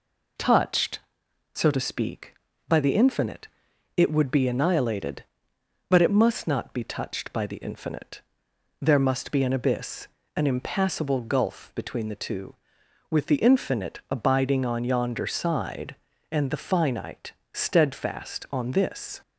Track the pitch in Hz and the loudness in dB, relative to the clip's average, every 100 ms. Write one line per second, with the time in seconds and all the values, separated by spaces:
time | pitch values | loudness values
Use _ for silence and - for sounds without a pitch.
0 | _ _ _ - - 202 - - - - | _ _ _ -6 4 4 4 -2 -4 -8
1 | _ _ _ _ _ - 156 135 - - | _ _ _ _ _ 0 2 2 -4 -4
2 | 104 - - _ _ _ _ 160 139 185 | -4 -4 -18 _ _ _ _ 2 4 4
3 | 254 - 113 - - _ _ _ _ - | 2 2 -4 -6 -16 _ _ _ _ 0
4 | 170 151 139 143 127 123 160 170 120 104 | 2 2 2 2 2 2 2 2 0 -2
5 | 73 69 - _ _ _ _ _ _ 175 | -4 -8 -16 _ _ _ _ _ _ 4
6 | - 202 233 - - 135 - 120 117 - | 6 6 4 2 -2 -2 -2 -8 -6 -8
7 | - - - 113 104 - - - - - | -6 -8 -6 -4 -4 -6 -8 -8 -8 -8
8 | - - _ _ _ _ _ _ 143 143 | -12 -20 _ _ _ _ _ _ 4 4
9 | 135 131 - 143 131 131 135 117 - - | 4 0 -2 0 0 0 0 -2 -6 -14
10 | - _ _ - 147 127 - - 190 - | -18 _ _ -2 0 -2 -4 -2 -2 -2
11 | 139 135 113 135 107 - - - - 120 | -2 -2 0 0 0 -4 -10 -8 -6 -4
12 | 107 104 - 98 98 - _ _ _ _ | -4 -6 -6 -6 -6 -16 _ _ _ _
13 | _ 160 - 143 240 262 - 120 90 - | _ -2 2 4 6 4 2 -2 -2 -8
14 | _ 131 135 135 131 135 127 117 123 123 | _ -2 2 2 2 0 0 -2 0 0
15 | 123 117 95 - 170 147 87 - - - | -2 -4 -6 -4 -2 -2 -4 -6 -10 -12
16 | _ _ _ 160 135 139 - 180 156 117 | _ _ _ -2 -2 -4 0 2 2 -2
17 | 87 - - _ _ - - 175 147 - | -6 -12 -18 _ _ -8 2 4 4 0
18 | 107 - - - - 135 120 156 196 - | -6 -6 -12 -14 -6 -4 0 0 0 -4
19 | - - _ | -14 -16 _